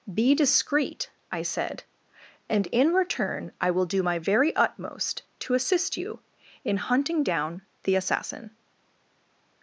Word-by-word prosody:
"Be 235 Hz, +9 st, +4 dB
discreet," 295 Hz, -, +2 dB, 0.2 s
I -, -, -3 dB
said. -, -, -3 dB, 0.7 s
"And 205 Hz, -2 st, +2 dB
in 265 Hz, +7 st, +4 dB
return 365 Hz, 0 st, 0 dB
I 180 Hz, -, +3 dB
will 185 Hz, +1 st, +2 dB
do 190 Hz, +2 st, 0 dB
my 175 Hz, -1 st, 0 dB
very 215 Hz, -, +2 dB
utmost -, -, -1 dB, 0.2 s
to 250 Hz, -, -2 dB
assist 335 Hz, +8 st, +2 dB
you 390 Hz, +5 st, -6 dB, 0.4 s
in 200 Hz, -, 0 dB
hunting 280 Hz, +9 st, +1 dB
down 165 Hz, -, -1 dB, 0.2 s
the 190 Hz, 0 st, +2 dB
assassin." 215 Hz, +3 st, -2 dB
250 Hz, 130 wpm, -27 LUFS, 190-300 Hz, 0.7 s, Be